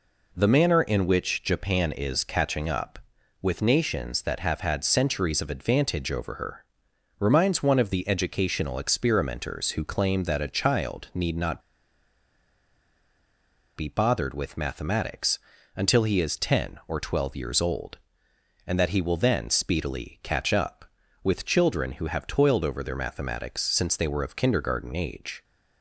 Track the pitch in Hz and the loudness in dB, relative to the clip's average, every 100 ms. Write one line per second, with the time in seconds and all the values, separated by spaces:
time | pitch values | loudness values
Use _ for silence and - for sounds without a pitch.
0 | _ _ _ - 101 135 175 170 - 104 | _ _ _ 2 6 6 6 6 4 2
1 | 90 92 - - - 90 101 90 82 71 | 4 4 2 -4 0 -2 2 2 2 0
2 | 69 62 - - 78 78 76 62 - - | -2 -4 -2 0 0 -2 -2 -4 -6 -12
3 | - _ _ _ 95 87 107 143 156 69 | -20 _ _ _ -2 0 2 2 2 -4
4 | 60 - - 62 87 76 85 73 - - | -4 -6 -4 -2 -2 -2 -2 -2 0 2
5 | 135 - 90 76 78 69 - 131 139 78 | 2 0 0 0 -4 -4 0 2 2 -2
6 | 65 64 - - 52 - _ _ _ _ | -2 -4 -4 -8 -8 -10 _ _ _ _
7 | _ _ 101 147 196 180 139 135 104 92 | _ _ 4 4 4 2 4 4 4 0
8 | 92 92 90 - 92 - 73 65 - - | 0 0 0 0 -2 0 -2 -4 -2 0
9 | 120 107 69 60 - - - - 76 - | 2 2 2 -4 -8 -6 -4 -4 -2 0
10 | 98 95 87 73 71 - 139 127 64 - | 2 2 0 0 -2 0 0 0 -2 -6
11 | - 90 85 82 85 - _ _ _ _ | -8 -2 -2 0 -2 -4 _ _ _ _
12 | _ _ _ _ _ _ _ _ _ _ | _ _ _ _ _ _ _ _ _ _
13 | _ _ _ _ _ _ _ - 78 - | _ _ _ _ _ _ _ -8 -4 0
14 | 110 123 69 69 71 - 73 - 76 107 | 2 2 0 -2 -6 -4 -4 -4 -2 -2
15 | 90 - - - _ _ _ - 101 120 | -2 -4 -4 -4 _ _ _ -2 0 2
16 | 110 98 78 - - 87 52 - - 78 | 2 2 0 -4 0 0 -2 -12 -6 -6
17 | - 80 67 67 60 60 85 80 - - | -2 -2 -2 -4 -2 0 0 -2 -6 -16
18 | _ _ _ _ _ _ - 90 87 98 | _ _ _ _ _ _ -4 0 2 2
19 | 85 85 123 90 55 - - 82 73 65 | 2 2 2 2 0 -2 0 0 0 -6
20 | 57 - - 69 - 101 - _ - _ | -8 -14 -4 -2 2 0 0 _ -20 _
21 | _ _ 95 90 - - 170 80 65 65 | _ _ 0 0 0 2 2 2 -4 -4
22 | 80 76 - - 143 113 78 67 67 65 | -4 -4 -2 2 4 4 0 -4 -6 -4
23 | 62 - 67 58 64 - - - 87 - | -6 -6 -6 -6 -8 -6 -2 0 -2 0
24 | 78 71 65 - 131 95 69 60 60 82 | -2 -2 -4 0 0 2 0 -4 -4 -4
25 | 73 - - - _ _ _ _ | -4 -6 -12 -14 _ _ _ _